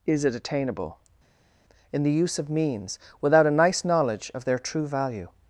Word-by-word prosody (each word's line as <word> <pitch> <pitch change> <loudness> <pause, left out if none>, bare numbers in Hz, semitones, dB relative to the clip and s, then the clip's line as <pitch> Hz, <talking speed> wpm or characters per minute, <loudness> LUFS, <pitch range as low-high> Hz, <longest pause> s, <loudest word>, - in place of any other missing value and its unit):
"Is 150 -2 +1
it 140 - +2
attainable, 135 0 -5 0.9
in 145 - -1
the 145 - +2
use 170 +3 +1
of 155 -2 -6
means, 140 -11 -3 0.2
without 155 +1 +6
a - - +2
nice 170 +6 +4
knowledge 155 - 0
of 130 - -10
their 125 -1 0
true 155 +3 -4
value?" 130 -10 -5
145 Hz, 175 wpm, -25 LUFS, 125-160 Hz, 0.9 s, without